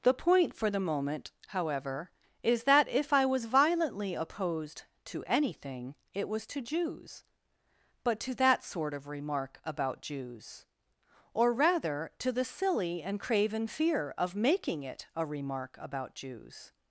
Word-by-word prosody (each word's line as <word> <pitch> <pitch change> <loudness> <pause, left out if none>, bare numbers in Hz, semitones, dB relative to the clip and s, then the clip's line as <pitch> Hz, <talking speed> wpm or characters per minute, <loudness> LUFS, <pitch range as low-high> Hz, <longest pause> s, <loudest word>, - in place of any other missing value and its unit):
The 255 - +7
point 355 +5 +4
for 215 -2 0
the 200 - 0
moment, 150 -4 -2 0.2
however, 150 -4 -3 0.3
is 235 0 +2
that 280 +1 +8
if 285 +4 0
I 275 -1 +7
was 260 -2 +1
violently 265 - +3
opposed 160 -3 -4 0.2
to - - -7
anything, 135 - -1 0.2
it 200 - -2
was 220 0 -4
to 285 - -5
Jews, 320 +7 -4 0.8
but 235 -3 +1
to 260 - -3
that 260 0 +5
sort 155 -4 -4
of 140 0 -10
remark 145 -2 -5
about 145 -5 -3
Jews; 125 -6 -9 0.7
or 240 +2 +4
rather 245 - +2
to 255 - 0
the 255 +1 0
silly 185 - -1
and 200 +2 -3
craven 220 0 +1
fear 310 - 0
of 180 +1 -1
making 235 - +2
it 135 -2 -9
a 165 0 -1
remark 140 -3 -6
about 135 -2 -7
Jews. 130 -4 -12
200 Hz, 150 wpm, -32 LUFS, -, 0.8 s, that